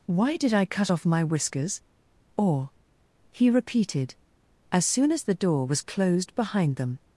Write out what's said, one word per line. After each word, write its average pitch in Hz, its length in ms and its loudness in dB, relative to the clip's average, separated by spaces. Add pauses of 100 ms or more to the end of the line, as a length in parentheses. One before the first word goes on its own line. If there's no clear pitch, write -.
Why 226 320 0
did 269 160 2
I 202 120 4
cut 196 260 -2
off 175 160 0
my 165 200 2
whiskers?" 156 580 -4 (540)
or 147 340 0 (600)
he 247 200 4
repeated, 226 680 0 (560)
as 180 140 2
soon 285 260 2
as 330 120 -4
the 202 100 0
door 156 320 0
was 143 160 -2
closed 180 520 -2
behind 190 420 0
them. 127 240 -6 (160)